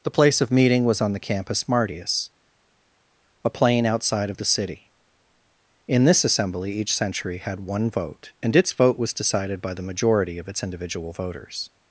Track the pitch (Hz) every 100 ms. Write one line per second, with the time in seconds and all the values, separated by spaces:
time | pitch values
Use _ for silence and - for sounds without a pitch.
0 | - - 147 - 120 127 127 123 120 107
1 | 107 101 - 101 - 104 - 123 107 85
2 | - - - _ _ _ _ _ _ _
3 | _ _ _ _ - - 123 120 117 113
4 | - 107 101 95 104 - 95 80 _ _
5 | _ _ _ _ _ _ _ _ - 123
6 | 135 180 - - 98 90 95 104 107 -
7 | 104 92 95 90 - 95 95 101 113 -
8 | 82 - - _ 117 139 - - 127 123
9 | 113 - - 104 98 95 95 92 92 90
10 | 117 110 87 87 90 95 95 90 87 90
11 | 82 85 92 87 - - - _ _